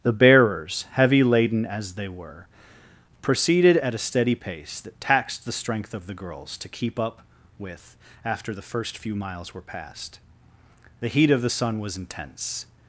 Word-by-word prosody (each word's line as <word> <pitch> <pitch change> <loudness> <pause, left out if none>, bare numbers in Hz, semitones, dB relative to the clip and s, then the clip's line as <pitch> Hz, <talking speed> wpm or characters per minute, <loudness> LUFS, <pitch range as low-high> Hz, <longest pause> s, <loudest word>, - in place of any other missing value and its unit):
The 120 - +2
bearers, 115 -8 +6
heavy 130 +1 +5
laden 115 -2 +2
as 100 -4 -8
they 100 +1 -8
were, 90 -3 -16 0.7
proceeded 175 0 +4
at 125 -6 -1
a 115 - -6
steady 120 0 0
pace 90 -10 -10
that - - -18
taxed - - 0
the - - -7
strength 110 -3 -6
of 100 -5 -11
the 100 - -10
girls 90 -1 -12
to - - -12
keep 120 0 -7
up 115 -1 -5 0.4
with 95 -4 -15 0.3
after 110 - -5
the 100 -1 -13
first 115 +1 -7
few 110 - -8
miles 95 -4 -9
were - - -14
passed. - - -13 0.8
The 120 - -3
heat 145 +7 +3
of 135 -4 +3
the 120 - -1
sun 115 -3 -2
was 100 -3 -8
intense. 90 -2 -9
115 Hz, 170 wpm, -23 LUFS, 100-120 Hz, 0.8 s, bearers